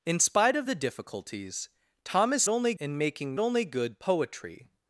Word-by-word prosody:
In 165 +1 0
spite 220 +9 +6
of 295 -3 -2
the 265 - -1
difficulties, 105 - -7 0.4
Thomas 230 +7 +3
only 235 +2 +1
in 145 -2 -6
making 145 -2 -3
only 235 +2 +1
good 120 - -5
poetry. 185 -4 -3
170 Hz, 145 wpm, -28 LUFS, 140-235 Hz, 0.4 s, spite